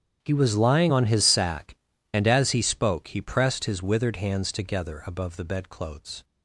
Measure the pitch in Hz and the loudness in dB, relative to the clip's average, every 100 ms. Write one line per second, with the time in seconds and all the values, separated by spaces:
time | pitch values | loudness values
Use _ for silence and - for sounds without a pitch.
0 | _ _ - 147 131 104 117 147 170 131 | _ _ -2 2 4 4 4 4 4 4
1 | 113 110 - - 90 80 - - _ _ | 4 4 4 2 0 -4 -12 -20 _ _
2 | _ 104 104 131 131 123 - - 113 85 | _ 0 4 4 2 0 -2 0 0 0
3 | - 104 - - 131 - - 95 95 110 | -4 -8 -4 0 0 -2 -4 -4 -2 0
4 | 120 95 101 98 95 - 92 98 82 76 | 0 -2 -4 -2 -4 -6 -4 -4 -6 -10
5 | - 90 90 85 85 95 95 - 82 73 | -10 -6 -6 -6 -6 -6 -8 -10 -10 -10
6 | - - _ _ | -14 -16 _ _